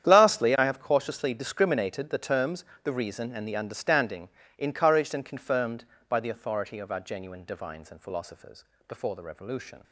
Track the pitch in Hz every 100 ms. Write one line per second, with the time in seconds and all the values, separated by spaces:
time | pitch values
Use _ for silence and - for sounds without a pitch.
0 | - 196 214 - 117 131 135 131 - 143
1 | - - 139 117 127 - 190 135 98 -
2 | 147 - - 135 135 175 - - 151 123
3 | 107 98 117 117 107 104 107 - - 156
4 | 113 90 87 _ - - 143 139 165 156
5 | 143 143 131 135 - 131 117 117 - _
6 | _ 117 117 107 120 107 101 110 98 92
7 | 90 101 95 92 90 98 87 80 80 85
8 | - 87 85 - - - _ _ - 120
9 | 117 92 82 76 98 131 - - _